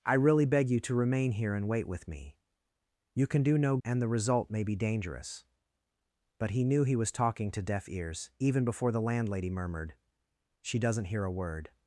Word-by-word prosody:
"I - - +4
really 150 +2 +6
beg 140 -1 +3
you 120 -1 +3
to 125 - -2
remain 125 +1 +2
here 105 -1 -2
and 100 0 -2
wait 115 0 -1
with 90 -1 -8
me. 75 -3 -13 0.7
You 135 +2 +2
can 145 0 +2
do 150 +2 +4
no 135 -2 +3
and 120 +1 -1
the 120 - +1
result 120 +1 +1
may 110 0 -2
be 105 0 -3
dangerous." 110 -5 -4 0.9
But 110 -2 -2
he 125 +4 +1
knew 140 +3 +4
he 135 -1 +2
was 115 -3 +1
talking 115 -3 -1
to 105 - -5
deaf 100 -1 -4
ears 85 -2 -7
even 135 0 +2
before 120 +1 0
the 115 -1 0
landlady 110 -5 -1
murmured: 85 -3 -6 0.7
"She 120 - -2
doesn't 115 -2 0
hear 100 +1 -3
a 95 - -3
word. 85 -4 -6
115 Hz, 200 wpm, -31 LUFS, 95-125 Hz, 0.9 s, really